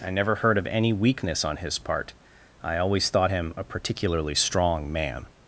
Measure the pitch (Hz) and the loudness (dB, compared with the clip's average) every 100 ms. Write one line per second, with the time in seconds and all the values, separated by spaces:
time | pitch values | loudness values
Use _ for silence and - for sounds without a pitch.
0 | 92 95 101 104 117 101 90 113 113 104 | -2 0 2 4 4 2 2 0 2 4
1 | 113 135 92 76 78 73 73 - - 78 | 2 2 -2 -2 -2 -4 -6 -6 -4 -4
2 | - - - - - - 80 82 92 98 | -4 -16 -20 -20 -20 -10 -4 -2 2 2
3 | - 98 92 95 82 80 - 90 - - | 2 2 4 2 -4 -6 -8 -8 -6 -2
4 | 98 82 76 71 - 95 87 80 73 80 | 0 0 0 -2 0 2 2 0 -2 -4
5 | 76 62 62 - | -4 -6 -14 -20